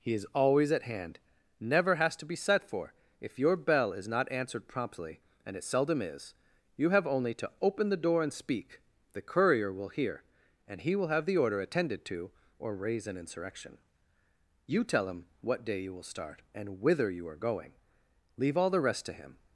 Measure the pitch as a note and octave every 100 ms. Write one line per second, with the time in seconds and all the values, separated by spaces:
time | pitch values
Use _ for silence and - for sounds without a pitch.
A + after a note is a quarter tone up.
0 | A#2+ A2 G2 C#3 C3+ C#3+ D3 D3+ A#2+ G#2+
1 | E2 - _ _ _ _ A2 D#3 F3+ E3
2 | E3 - D#3 E3+ - G3+ - G2 D2+ _
3 | _ _ - - C#3+ F#3 - D3 A2 F#2+
4 | G2+ A2+ C3 C3 B2+ A2+ - B2+ A#2+ -
5 | E2 - _ _ - F#2+ - B2+ C#3+ D3+
6 | F#2 C#2+ - _ _ _ _ - D#3+ G3+
7 | E3 C3+ B2 A#2 - _ G3 - G#3 F#3+
8 | E3 E3+ D#3 - - A#2 - - _ _
9 | _ G2+ - F3 F#3+ B2 G2+ F#2+ G2+ -
10 | A#2 C#2+ _ _ _ _ _ F#2+ C#3 G3+
11 | E3+ D#3 D#3 F#3 A#2+ G2+ F#2 E3+ E3 G2
12 | - F2 F#2 _ _ _ A2+ G2 G#2 A#2
13 | G2+ F#2 E2+ - F#2 - - - _ _
14 | _ _ _ _ _ _ - F3+ A#3 C3
15 | F#2+ F2 E2+ _ A2 B2+ A2+ G2 F#2+ F2+
16 | - - D#2 - _ G#2 G2+ F#2+ A#2+ E3+
17 | G#2+ F2 E2+ D#2 A2+ G2+ C2+ _ _ _
18 | _ _ _ - C3+ D3+ F#3 F#3 C3 G#2
19 | - F2 C#2 - _